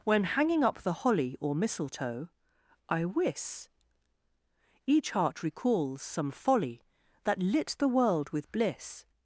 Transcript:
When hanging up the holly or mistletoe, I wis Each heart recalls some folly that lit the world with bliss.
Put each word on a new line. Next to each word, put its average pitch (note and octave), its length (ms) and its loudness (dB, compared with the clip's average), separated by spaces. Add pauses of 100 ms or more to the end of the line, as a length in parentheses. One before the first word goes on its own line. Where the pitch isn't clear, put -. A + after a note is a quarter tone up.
When G#3+ 200 4
hanging D4+ 400 2
up - 160 0
the - 260 -4
holly D3+ 340 2
or D3 140 -2
mistletoe, C#3+ 760 -4 (600)
I E3 160 0
wis - 640 -4 (1160)
Each D4 240 4
heart E3 320 0
recalls D#3+ 580 0
some D3 300 -4
folly D#3 500 0 (440)
that G#3 120 0
lit G#3 400 0
the C#4+ 100 2
world A#3 440 2
with D3+ 200 -6
bliss. - 540 -4 (200)